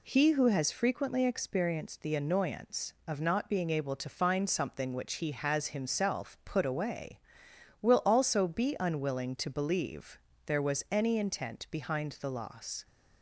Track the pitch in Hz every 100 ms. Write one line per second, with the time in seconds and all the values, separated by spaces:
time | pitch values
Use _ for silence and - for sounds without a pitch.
0 | - 262 302 285 247 196 147 - 240 247
1 | 269 254 254 - - 190 175 160 - -
2 | 156 151 143 190 175 87 - - - _
3 | - 143 165 196 - 196 165 156 139 135
4 | - - 180 185 196 - 135 - 131 127
5 | - - 160 135 147 151 143 143 131 -
6 | 196 107 95 - - 196 135 131 226 165
7 | - - _ - - - - _ 214 247
8 | - 233 262 208 185 165 254 - 180 156
9 | 139 127 127 131 151 139 147 185 110 71
10 | - - _ _ - 147 143 139 - 208
11 | 226 226 202 - 120 117 - 160 - 156
12 | 151 - 139 127 107 110 - - - _
13 | _ _